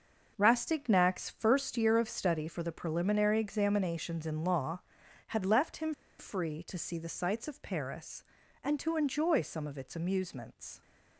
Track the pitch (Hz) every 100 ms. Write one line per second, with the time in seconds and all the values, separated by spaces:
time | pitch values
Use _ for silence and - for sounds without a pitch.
0 | _ _ _ - 208 240 - 320 - 208
1 | 185 - - - 220 269 - - 220 226
2 | 226 - 180 160 156 - 165 - 165 160
3 | 185 208 208 220 214 214 202 208 185 165
4 | - 165 156 156 165 175 135 175 _ _
5 | - - _ 220 185 220 320 - 311 302
6 | _ - - 202 165 151 - 175 - 165
7 | 160 - 180 220 - - - 170 131 147
8 | - - _ _ _ _ - 294 320 320
9 | 294 - 330 277 151 160 147 139 131 160
10 | 175 190 185 131 120 _ - - _ _
11 | _